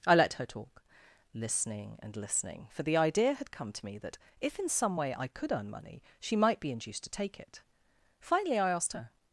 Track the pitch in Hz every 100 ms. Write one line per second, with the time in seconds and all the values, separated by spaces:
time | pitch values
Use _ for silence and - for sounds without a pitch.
0 | - 170 160 - 127 107 - - _ -
1 | - _ _ 113 113 - 113 104 104 107
2 | 107 104 101 - 90 82 - - 151 160
3 | 160 180 247 285 - - 110 - - -
4 | - - - _ 285 - 370 - 220 175
5 | 143 123 127 - 302 143 104 - - -
6 | - _ - 214 214 214 147 226 - -
7 | - - 202 - - - _ _ _ _
8 | _ _ - 359 381 226 185 175 - 123
9 | 117 _ _